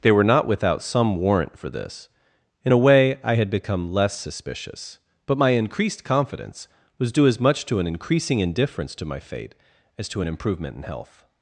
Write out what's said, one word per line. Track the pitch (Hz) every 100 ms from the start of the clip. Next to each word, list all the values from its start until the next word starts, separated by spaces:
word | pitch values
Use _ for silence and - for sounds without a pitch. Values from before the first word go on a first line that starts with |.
They | 117
were | 104
not | 104 139 -
without | 101 95 78
some | - 123 113 90
warrant | 92 98 76 -
for | 71
this. | 64 50 - - _ _ _ _ _
In | 131
a | 123
way | 135 139 131 135
I | 117 113
had | 101
become | 101 - 95 87
less | 95 98 -
suspicious, | - - - - - - - - _ _ -
but | 139
my | 135
increased | 123 110 - 208 -
confidence | - 139 139 - 52 - - _ _ _
was | 123
due | 151 139
as | 113
much | 127 151 -
to | 104
an | 85
increasing | 82 - 165 - 123
indifference | 90 85 135 - 71 -
to | 80
my | 69
fate | - 60 55 _ _ _ _ -
as | 107
to | 104
an | 82
improvement | 80 113 90 73 60
in |
health. | - 62 - _ _ _